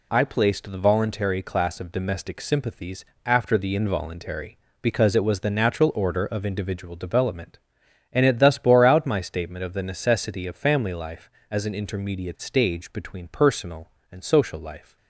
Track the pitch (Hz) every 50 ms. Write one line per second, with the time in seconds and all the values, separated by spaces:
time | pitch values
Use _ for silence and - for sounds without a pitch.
0 | _ _ - 120 143 - - 127 107 101 95 - - 101 95 92 95 104 107 110
1 | 110 107 104 - 104 98 95 95 95 - - 95 87 90 - - 92 87 - 95
2 | 92 95 98 90 - - - - - - 151 143 - 117 - _ 92 87 95 -
3 | - _ _ _ _ 120 123 123 - - 117 101 92 95 95 101 107 101 92 80
4 | 78 80 82 85 - 98 80 78 73 - _ _ _ _ _ _ - 120 - -
5 | 113 104 98 113 98 107 104 95 - 104 101 107 113 120 - - 156 156 - 107
6 | 98 90 82 90 90 - - 107 98 101 95 101 92 95 95 92 - 85 87 87
7 | - 87 - 123 131 113 90 87 82 - - _ _ _ _ _ _ _ _ _
8 | _ _ - 127 131 131 123 117 135 143 135 - - 123 123 123 123 127 143 165
9 | 151 143 110 98 90 - - 90 87 85 90 90 92 90 92 98 92 92 92 -
10 | - 123 117 - - - 95 95 90 90 - _ - 147 151 143 113 95 90 85
11 | 82 80 82 - - _ _ _ _ _ 107 107 101 107 98 101 104 95 - 98
12 | 98 101 98 95 92 90 85 _ - - - 135 123 92 85 82 - - - 104
13 | - - - 90 87 - - - 147 143 - - - 87 82 80 82 _ _ _
14 | _ _ - 92 - - - 151 131 - - 80 78 78 76 73 _ _ _ _
15 | _